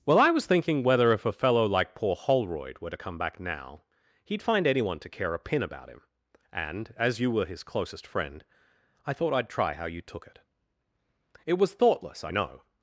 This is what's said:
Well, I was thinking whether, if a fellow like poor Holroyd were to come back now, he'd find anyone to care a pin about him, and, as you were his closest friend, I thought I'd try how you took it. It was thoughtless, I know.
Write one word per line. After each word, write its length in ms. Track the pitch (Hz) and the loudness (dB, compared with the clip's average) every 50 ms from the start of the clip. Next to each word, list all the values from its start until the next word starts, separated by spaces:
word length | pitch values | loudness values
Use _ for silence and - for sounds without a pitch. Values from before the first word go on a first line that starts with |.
| _ | _
Well, 140 | - 151 | 4 6
I 140 | 202 269 330 | 6 6 6
was 160 | 339 311 - | 4 0 2
thinking 340 | - 185 175 - - 156 139 | 2 2 2 2 2 -2 2
whether, 320 | 120 127 131 123 120 117 113 | 4 4 4 6 6 4 4
if 140 | 101 - | 2 0
a 40 | 117 | -4
fellow 360 | 101 _ - 131 120 117 113 | -2 _ 2 4 4 4 4
like 260 | 104 98 92 92 - _ | 4 2 0 0 -2 _
poor 220 | - - 98 87 | -4 -2 -2 -2
Holroyd 640 | - - - 135 131 113 87 85 76 67 65 - - | 0 2 2 2 2 2 -2 -6 -8 -8 -12 -12 -12
were 100 | - 85 | -10 -10
to 80 | - | -10
come 220 | - - 95 87 | -8 -10 -10 -6
back 200 | 82 85 80 - | -4 -4 -4 -4
now, 440 | 87 90 90 82 71 65 65 73 - _ _ _ _ _ _ _ _ _ | -6 -8 -8 -8 -8 -10 -16 -18 -20 _ _ _ _ _ _ _ _ _
he'd 200 | _ 202 208 - | _ -8 -4 -2
find 220 | - 226 202 175 | 0 0 2 2
anyone 340 | 143 131 131 113 95 85 76 | 2 2 2 0 -2 -4 -6
to 100 | - - | -10 -16
care 240 | - - 98 85 82 | -8 -4 -4 -4 -4
a 60 | 85 | -6
pin 220 | _ - 160 143 | _ -2 -2 -2
about 280 | 104 80 - 67 64 64 | -2 -4 -8 -14 -14 -18
him, 140 | 62 - _ _ _ _ _ _ _ _ _ _ - | -20 -20 _ _ _ _ _ _ _ _ _ _ -8
and, 400 | 90 80 76 82 101 113 - - | -8 -6 -6 -6 -8 -10 -10 -6
as 240 | - 117 123 117 107 | -2 -2 -2 0 0
you 100 | 127 127 | -2 0
were 160 | 113 107 90 | 0 0 -2
his 200 | 80 90 80 - | -2 -6 -14 -14
closest 420 | - - 98 90 - - 90 - | -6 -4 -4 -4 -4 -8 -16 -16
friend, 380 | - - 101 80 69 71 78 - _ _ _ _ _ _ _ _ _ _ _ _ | -6 -6 -6 -6 -6 -10 -16 -20 _ _ _ _ _ _ _ _ _ _ _ _
I 60 | 147 | -8
thought 220 | 135 - 170 156 139 | -4 -2 -2 0 0
I'd 160 | 127 120 - | -2 -2 -4
try 240 | - - 104 82 76 | -2 -2 -2 -2 -2
how 140 | - 85 | -6 -8
you 140 | 85 85 85 | -8 -8 -10
took 240 | - - - - - | -12 -12 -14 -14 -14
it. 140 | - _ - _ _ _ _ _ _ _ _ _ _ _ _ _ _ _ _ _ _ _ - _ | -16 _ -20 _ _ _ _ _ _ _ _ _ _ _ _ _ _ _ _ _ _ _ -12 _
It 140 | - 175 180 | -4 2 2
was 140 | 202 - - | 2 0 2
thoughtless, 500 | _ 247 233 - - - 87 - - - | _ 4 4 4 2 -4 -14 -12 -10 -8
I 100 | 80 | -2
know. 360 | 87 104 92 64 64 - _ _ _ _ | -2 -2 -2 -2 -6 -20 _ _ _ _